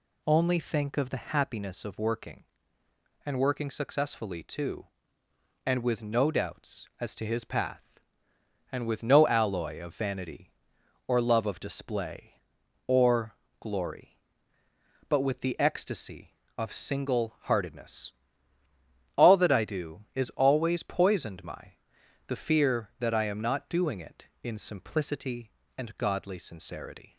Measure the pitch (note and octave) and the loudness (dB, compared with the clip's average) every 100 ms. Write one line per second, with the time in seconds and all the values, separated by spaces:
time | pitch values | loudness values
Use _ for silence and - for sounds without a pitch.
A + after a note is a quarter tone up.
0 | _ _ - D#3 E3+ F3 - D3+ C#3+ C#3+ | _ _ 2 4 4 0 0 -2 -2 -2
1 | C3 C3 - D3+ C3+ A2 G2+ F#2 G#2+ F#2+ | -4 -6 -2 -2 0 -4 -6 -6 -10 -2
2 | A2 A2 - - _ _ _ _ _ _ | -2 -2 -6 -16 _ _ _ _ _ _
3 | _ _ - C3+ C3+ C#3 C#3+ - C#3+ - | _ _ -6 0 0 0 -6 -6 -4 -2
4 | C#3+ - G#2 E2+ - - C#3+ F2 - _ | -4 -4 -6 -6 -8 -4 -4 -4 -12 _
5 | _ _ _ _ _ _ - C3 A#2+ A2+ | _ _ _ _ _ _ -2 0 0 -2
6 | G#2+ A#2 D3 C#3 F2 - - - - _ | 0 2 2 0 -2 -8 -16 -16 -18 _
7 | A#2+ - A2 A#2 - B2+ F2+ - _ _ | -6 -4 -2 -4 -2 -2 -2 -8 _ _
8 | _ _ _ _ _ _ _ B2+ A#2 A2 | _ _ _ _ _ _ _ -6 -2 -4
9 | A2+ C#3+ D#3 A#2 A2 F#2+ E2 D#2+ F2 - | 6 6 8 4 2 0 -4 -6 -10 -6
10 | G#2 G2 F2 D2 - _ _ _ _ _ | -6 -4 -8 -12 -18 _ _ _ _ _
11 | - B2 A#2+ A#2 G#2 F#2 G2+ - - G#2 | 0 0 4 2 2 -4 -8 -10 -6 -4
12 | E2+ E2 - _ _ _ _ _ - C3 | -4 -8 -16 _ _ _ _ _ 2 4
13 | B2 A#2+ A2 _ _ _ A2 G2+ F2 E2+ | 6 4 -2 _ _ _ -4 -2 -4 -6
14 | - _ _ _ _ _ _ _ _ _ | -16 _ _ _ _ _ _ _ _ _
15 | _ C#3+ C3+ B2+ C3+ - D3 - - A2+ | _ 0 0 -2 -4 2 0 0 -6 -4
16 | - E2 F#2 _ _ - A2+ - - C#3 | -6 -10 -16 _ _ -8 -4 -2 -2 -2
17 | C#3 B2 A2+ _ - A2 F2 D2 - - | 2 0 0 _ 0 0 0 -10 -12 -12
18 | - _ _ _ _ _ _ _ _ _ | -12 _ _ _ _ _ _ _ _ _
19 | _ - E3 F#3+ F3 B2+ G#2+ G2 E2 E2+ | _ 8 8 10 6 4 2 -4 -6 -10
20 | - C3+ B2+ - C3+ D3+ E3 E3+ - - | -8 -4 -4 4 4 4 2 -2 -4 2
21 | F#3 G3+ A#2 F#2 E2 - - _ _ _ | 2 2 -2 -8 -10 -12 -14 _ _ _
22 | _ _ - B2+ - D#3 C#3+ A#2+ A2 _ | _ _ -8 -8 0 2 4 0 -4 _
23 | A#2 A2 G#2+ G2+ A#2 C#3 _ E3+ E3+ G2+ | 0 0 0 -2 -2 -2 _ -2 -2 -4
24 | D#2 - - _ A#2+ G#2+ - G2+ - D#3 | -10 -16 -20 _ -8 -6 -6 -8 -4 -2
25 | - C#3+ C3+ A#2+ A2+ _ _ - A#2 - | -2 -4 -4 -6 -10 _ _ -10 -10 -2
26 | G#2+ G2 - F#2 - E2 - D#2 C#2 D2+ | -2 0 -4 -8 -10 -8 -8 -8 -10 -12
27 | - | -18